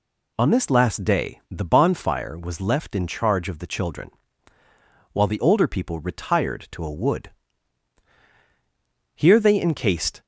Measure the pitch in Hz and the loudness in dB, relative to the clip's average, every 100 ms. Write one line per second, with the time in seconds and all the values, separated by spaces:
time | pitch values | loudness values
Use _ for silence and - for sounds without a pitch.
0 | _ _ _ - 127 247 - 123 120 - | _ _ _ 0 2 2 2 2 2 0
1 | 95 95 52 - _ 85 85 127 175 175 | 0 0 -2 -10 _ -8 2 4 4 2
2 | - 67 57 82 87 85 98 139 - 98 | -2 -4 -6 -8 -8 -4 -2 -2 -2 -6
3 | 87 - 110 95 87 80 90 - 90 78 | -4 -2 0 0 -2 -8 -8 -6 -6 -6
4 | - _ _ _ _ _ _ _ _ _ | -16 _ _ _ _ _ _ _ _ _
5 | _ 101 101 104 135 208 156 - - 82 | _ 0 0 2 2 4 2 0 -4 -6
6 | 82 - - 170 82 55 - - 78 76 | -6 -8 -2 -2 -2 -6 -12 -8 -8 -4
7 | 123 113 - _ _ _ _ _ _ _ | -2 -4 -8 _ _ _ _ _ _ _
8 | _ _ _ _ _ _ _ _ _ _ | _ _ _ _ _ _ _ _ _ _
9 | _ _ 160 220 208 208 170 - 113 85 | _ _ 6 6 6 2 0 0 0 0
10 | - - | -4 -8